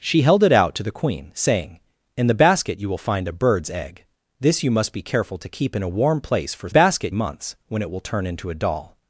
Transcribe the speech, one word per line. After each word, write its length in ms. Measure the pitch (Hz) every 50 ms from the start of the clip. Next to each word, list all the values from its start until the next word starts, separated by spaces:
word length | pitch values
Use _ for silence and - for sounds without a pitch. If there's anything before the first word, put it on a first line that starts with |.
| -
She 200 | - - 165 127
held 200 | 147 185 208 208
it 80 | 185
out 220 | 135 107 92 78 -
to 80 | - 101
the 80 | 107
queen, 380 | - - - 147 95 69 67 78 _
saying, 440 | - - 147 117 95 80 - 85 _ _ _ _ _ _ _ _
'In 80 | - 123
the 80 | 120 113
basket 460 | 107 151 170 190 170 - - 90 95
you 100 | 101 98
will 80 | 95
find 300 | 85 - 120 104 95 92
a 40 | 90
bird's 380 | 85 85 123 127 107 90 78 -
egg. 340 | 87 87 73 - 85 - _ _ _ _ _ _ _ _
This 240 | 127 147 165 - -
you 80 | 131
must 220 | 113 110 107 - -
be 100 | 104 -
careful 340 | - - 120 104 - 95
to 100 | 87 -
keep 280 | - - - 143 127 -
in 80 | 107 95
a 40 |
warm 340 | 90 87 101 127 151 160 147
place 340 | - - 127 95 71 - -
for 140 | - - 90
basket 460 | 107 151 170 190 175 - - 92
months, 460 | 90 107 113 78 71 _ - - - _ _ _
when 120 | 110 107
it 100 | 104 80
will 120 | 87 92
turn 240 | _ - - 104 92
into 240 | 90 85 85 - 90
a 40 | 82
doll. 440 | 80 101 92 76 76 73 - _ _ _